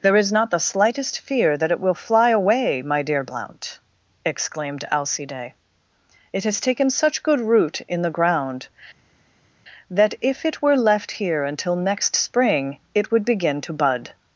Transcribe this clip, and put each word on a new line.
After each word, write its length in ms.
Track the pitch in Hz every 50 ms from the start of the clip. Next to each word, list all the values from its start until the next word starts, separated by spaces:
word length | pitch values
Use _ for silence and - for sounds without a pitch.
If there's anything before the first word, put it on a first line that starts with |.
| -
"There 120 | 196 196
is 160 | 208 202 190
not 180 | 208 214 226 226
the 80 | - 165
slightest 600 | - - - 196 202 226 233 277 262 - - -
fear 380 | _ - 277 254 196 156 147
that 120 | 143 160 160
it 100 | 170 -
will 140 | 185 185 175
fly 380 | - - - 226 226 233 240
away, 500 | 226 208 185 190 226 262 254 185 143 127
my 220 | 127 147 147 147 143
dear 200 | 151 151 143 131
Blount!" 540 | 131 127 123 104 - - - - - - - _ _ _ _ _ _ _ _ _
exclaimed 600 | 160 147 - - - - 156 151 143 143 139 - -
Alcide; 640 | - 147 143 143 - - 143 135 139 131 123 127 _ _ _ _ _ _ _ _ _ _ _ _ _ _ _ _
"it 120 | - 196 190
has 160 | 214 202 -
taken 280 | - 254 247 - 277 269
such 320 | - - 311 302 - - -
good 160 | 311 302 254
root 400 | 233 214 233 220 175 147 - - - -
in 140 | 175 170
the 60 | 175 170
ground, 580 | 160 170 170 175 175 151 135 135 127 131 - - _ - - - - _ _ _ _ _ _ _ _ _ _ _ _ _ _ - - - _ _
that 240 | 185 185 214 208 - -
if 240 | - 262 262 - -
it 160 | 320 302 -
were 160 | - 285 285 262
left 340 | 233 214 208 208 - -
here 320 | - - 208 180 160 151 143
until 320 | 143 147 - - 180 175
next 400 | 180 180 190 202 - - - -
spring 600 | - - - - 247 254 233 175 143 135 139 139 _ _ _ _
it 180 | 208 208 -
would 140 | 226 233 208
begin 340 | 247 233 196 175 151 143 147
to 140 | - - 156
bud." 380 | 143 151 139 127 120 120 - - _ _ _ _